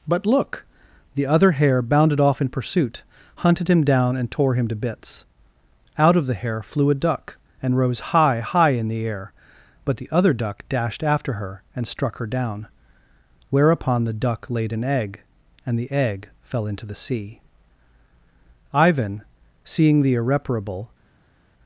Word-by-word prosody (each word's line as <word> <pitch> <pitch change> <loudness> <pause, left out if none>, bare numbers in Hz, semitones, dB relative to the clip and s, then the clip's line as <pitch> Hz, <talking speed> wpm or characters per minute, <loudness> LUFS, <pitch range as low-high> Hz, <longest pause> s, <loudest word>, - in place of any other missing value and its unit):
But 175 +3 0
look! 265 +6 +1 0.5
the 140 -1 -1
other 160 +6 +6
hare 140 -5 +3
bounded 145 +4 +3
off 140 0 +3
in 135 - +1
pursuit, 135 - -3 0.3
hunted 175 0 +2
him 170 -3 +6
down 130 -3 +3
and 120 -3 -4
tore 135 -3 +1
him 120 -2 0
to 115 - -4
bits; 110 +1 -7 0.7
out 160 +3 +6
of 175 -5 +2
the 130 - -1
hare 110 +1 -5
flew 145 +2 0
a 145 - +4
duck 155 +1 -3 0.2
and 130 -1 0
rose 125 -2 +1
high, 155 -8 +3
high 160 +7 +3
in 115 -4 -1
the 110 0 -4
air, 100 -3 -7 0.5
but 135 -4 -1
the - - -12
other 180 +1 +4
duck 110 -4 -6
dashed 120 -2 -3
after 150 -3 0
her, 100 -3 -9
and 120 -3 -4
struck 130 -2 -4
her 120 - -5
down, 110 -3 -5 0.8
whereupon 140 -5 +3
the 115 - -3
duck 115 +1 -3
laid 115 -2 -3
an 115 +1 -4
egg, 125 -7 -2 0.5
and 120 -2 -2
the 120 +3 -6
egg 110 -8 -2
fell 120 -4 -5
into 105 +1 -7
the 105 -1 -11
sea. 115 -2 -6 1.3
Ivan, 135 - +3 0.4
seeing 150 -2 +4
the 135 -2 +3
irreparable 115 -5 -2
125 Hz, 165 wpm, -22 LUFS, 115-145 Hz, 1.3 s, other